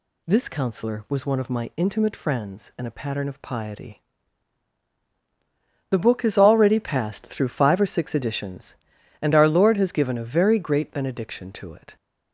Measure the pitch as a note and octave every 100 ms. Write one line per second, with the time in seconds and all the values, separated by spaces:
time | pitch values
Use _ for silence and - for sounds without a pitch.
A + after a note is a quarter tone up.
0 | _ _ - A3 - D3 B2+ - A2 A2
1 | - C#3 C#3 C3+ B2 A#2+ A#2 - F#3 A3
2 | G#3+ - E3 B2+ G2+ F#2+ - - B2 -
3 | C#3+ C#3 C#3 C3 - A#2+ G#2+ G#2 - -
4 | _ _ _ _ _ _ _ _ _ _
5 | _ _ _ _ _ _ _ _ _ F#3
6 | G#3+ A#3+ A3+ G3+ G3 A3 G3+ A3 - C#3
7 | A2 - - - B2+ - C#3+ F#3 G3+ -
8 | - D3 B2 - G2 F#2 - _ _ _
9 | _ _ D#3 D3+ D#3 D#3+ G#3 G#3 F#3+ -
10 | B2+ A#2+ A#2 D3 G3 A3+ E3 D3 D#3 C#3+
11 | C3+ A#2+ A2 - F#2+ - F2+ D#2+ - -
12 | _ _ _